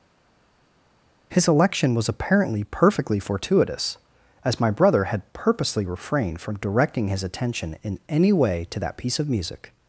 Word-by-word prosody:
His 180 -1 +4
election 160 -5 +4
was 115 -1 -1
apparently 185 - +1
perfectly 170 - +3
fortuitous, 100 0 0 0.4
as - - -1
my 115 -2 +2
brother 180 - +4
had 100 0 -5
purposely 155 - -1
refrained 90 - -4
from 105 +1 -7
directing 110 +3 0
his 95 -1 -3
attention 95 -4 -5
in 100 -3 -6
any 175 +6 +4
way 105 - +1
to - - -6
that - - -6
piece 125 +3 -2
of 150 -1 -2
music. 105 -10 -5
115 Hz, 145 wpm, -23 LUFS, 100-155 Hz, 0.4 s, His